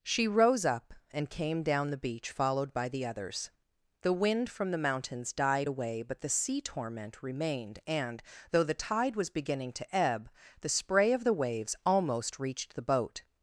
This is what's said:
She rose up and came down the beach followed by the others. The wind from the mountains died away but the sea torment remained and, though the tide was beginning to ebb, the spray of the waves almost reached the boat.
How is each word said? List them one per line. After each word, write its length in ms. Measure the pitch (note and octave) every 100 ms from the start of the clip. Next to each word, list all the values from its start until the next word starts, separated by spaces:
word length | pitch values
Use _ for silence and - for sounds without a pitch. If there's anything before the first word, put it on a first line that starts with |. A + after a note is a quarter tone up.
She 240 | - - A3
rose 380 | G#3 A#3 B3+
up 280 | E3+ A#2+ _ - _
and 160 | D3 C#3+
came 320 | - D#3 E3
down 280 | D#3 C#3+ C#3+
the 60 | C#3
beach 340 | C3 A#2 -
followed 420 | - C3+ C3+ C3+
by 160 | B2 B2+
the 160 | C3+
others. 460 | B2 G#2+ G2 - - _ _ _ _ _
The 120 | F3+
wind 360 | F3+ G#3 A3+ A#3+
from 220 | - F#3+
the 60 | E3
mountains 520 | D3 C3 - B2 A#2+
died 380 | - C#3 C#3 C#3+
away 360 | C3 A#2 A2+
but 180 | A2+ C3
the 80 | C#3+
sea 320 | - - C#4
torment 600 | - - A2+ A2+ G#2+ -
remained 600 | C3 C3+ D#3+ C#3 G#2+ G#2+
and, 380 | - D#3 B2 A#2 - - -
though 120 | E3+
the 120 | D#3
tide 420 | D#3 - A3 B3+ G#3+
was 120 | F3
beginning 440 | D#3+ C#3+ C#3 B2+
to 240 | - - F#3+
ebb, 340 | D3+ A2+ A2+ _ - -
the 80 | D3+
spray 420 | - - F#3+ G#3+
of 140 | B3
the 80 | A#3+
waves 420 | F#3 B2+ A2+ A2 -
almost 540 | F3+ F#3+ E3 A#2+ - -
reached 380 | C3+ B2+ - -
the 40 |
boat. 420 | A#2+ C3+ A2 - _ _